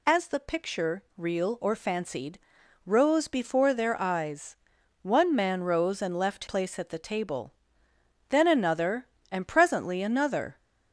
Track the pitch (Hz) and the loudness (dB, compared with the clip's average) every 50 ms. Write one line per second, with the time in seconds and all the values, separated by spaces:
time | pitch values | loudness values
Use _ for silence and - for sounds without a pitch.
0 | _ 294 320 359 339 - - 269 _ - - 320 - - - - 165 160 165 196 | _ 4 2 2 2 -2 -6 -6 _ -4 -8 -6 -6 -6 -4 -2 -2 -2 -2 -4
1 | _ _ _ - 170 170 170 170 175 196 240 233 - 202 220 - - 208 180 175 | _ _ _ -6 -4 -2 -2 0 -2 -2 -2 -2 -2 -2 -2 -2 -4 -4 -4 -4
2 | 175 - - 160 131 151 175 - _ _ _ _ _ _ _ _ _ 180 202 233 | -6 -6 -8 -8 -8 -8 -12 -16 _ _ _ _ _ _ _ _ _ 0 2 4
3 | 285 302 320 320 294 - - 254 233 - - 262 269 277 262 233 226 226 233 - | 4 4 2 0 0 -2 -4 -4 -4 0 2 2 2 2 2 0 0 -2 -2 -2
4 | 196 185 180 170 156 151 147 147 - - - _ _ _ _ _ _ _ _ _ | -2 -2 0 -2 -2 -4 -8 -10 -14 -18 -20 _ _ _ _ _ _ _ _ _
5 | - 185 214 285 349 359 302 233 196 190 185 185 180 180 175 165 170 185 202 - | -4 2 4 4 4 4 2 2 2 0 0 -2 0 2 2 2 2 0 0 -2
6 | 208 180 175 175 185 196 196 - - - - 196 185 185 - - 165 - - - | -4 -4 -2 0 -2 -2 -2 -6 -12 -4 -4 -2 -2 -2 -6 -10 -8 -8 -10 -12
7 | - - 214 214 214 180 147 127 107 - _ _ _ _ _ _ _ _ _ _ | -8 -6 -4 -4 -4 -4 -6 -6 -6 -10 _ _ _ _ _ _ _ _ _ _
8 | _ _ _ _ _ _ 254 285 330 349 320 262 196 165 165 160 165 180 214 247 | _ _ _ _ _ _ 4 4 6 6 4 4 4 2 2 2 0 0 0 -4
9 | - _ _ _ _ _ 190 185 185 - - 320 349 339 262 175 104 170 180 185 | -6 _ _ _ _ _ -8 -8 -6 2 4 4 6 6 4 -2 -2 -2 -4 -2
10 | 196 208 233 262 294 285 220 151 113 - - _ _ _ _ _ _ _ | -2 -2 0 0 0 0 0 -2 -4 -6 -10 _ _ _ _ _ _ _